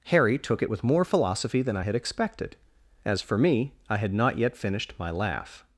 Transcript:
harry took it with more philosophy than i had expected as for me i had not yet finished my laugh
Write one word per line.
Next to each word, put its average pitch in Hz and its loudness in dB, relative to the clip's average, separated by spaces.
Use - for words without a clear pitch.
harry 135 4
took - -2
it - 0
with 110 -4
more 156 2
philosophy 123 0
than 120 -2
i 92 -2
had 104 -2
expected - -4
as 101 0
for - -2
me 135 2
i 107 0
had 101 -2
not 117 2
yet 117 0
finished 101 -4
my 87 -6
laugh 85 -6